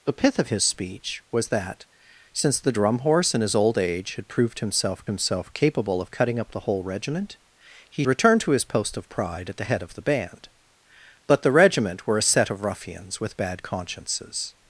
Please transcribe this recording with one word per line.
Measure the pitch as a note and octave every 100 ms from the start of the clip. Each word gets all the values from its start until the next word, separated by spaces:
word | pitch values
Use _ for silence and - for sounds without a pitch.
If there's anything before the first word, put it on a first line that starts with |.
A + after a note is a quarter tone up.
The | -
pith | - C#4 -
of | -
his | G2+
speech | - - F#2 F#2 - - _
was | A#2 A2
that, | A2+ F#2 - - _ - - _
since | - D3+ B2+
the | C#3
Drum | A2 G#2 A#2+
Horse | D3 D#3+ F3+
in | A#2
his | G#2
old | A2+ A2 A2+
age | F2+ F2 F#2+
had | - -
proved | - A#2+ -
himself | G#2+ - G2+ F#2
himself | - G2 - F#2 -
capable | - D3+ C#3 G#2 F2+
of | F2
cutting | - A#2+ A#2
up | G#2+
the | G#2
Whole | - G2
Regiment, | F#2 F#2+ C#3 D#3 G3+ - _ _ - - -
he | -
return | C3 C3 A3+ A3+
to | -
his | C3
post | - A#2 G#2 -
of | -
pride | - F#2 E2+ F#2
at | -
the | G#2
head | G2
of | F2
the | -
band, | - C#3 F2+ - - _ _ _ _ - - _ -
BUT | C#3+
the | C#3+
Regiment | C#3+ F#3+ E3 G2+ F#2 -
were | G#2+
a |
set | - C3+ G#2
of | G2
ruffians | G2+ - - E2+ F#2 -
with | A2 -
bad | F#2+ F2+
consciences. | - F#2 F2 - - - - - - _